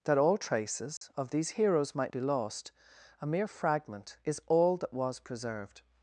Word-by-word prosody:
That 150 Hz, -2 st, +5 dB
all 160 Hz, +8 st, +6 dB
traces, 115 Hz, -, -3 dB
of 135 Hz, -3 st, -4 dB
these 160 Hz, +3 st, 0 dB
heroes 170 Hz, -11 st, +3 dB
might 130 Hz, -2 st, -1 dB
be 130 Hz, -, -4 dB
lost, 130 Hz, -5 st, -2 dB, 0.5 s
a 145 Hz, -, -7 dB
mere 175 Hz, +8 st, 0 dB
fragment 150 Hz, -, -2 dB
is 150 Hz, -1 st, -2 dB
all 170 Hz, +2 st, +6 dB
that 130 Hz, -, -6 dB
was 130 Hz, -1 st, -2 dB
preserved. 110 Hz, -5 st, -8 dB
145 Hz, 170 wpm, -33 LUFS, 125-160 Hz, 0.5 s, all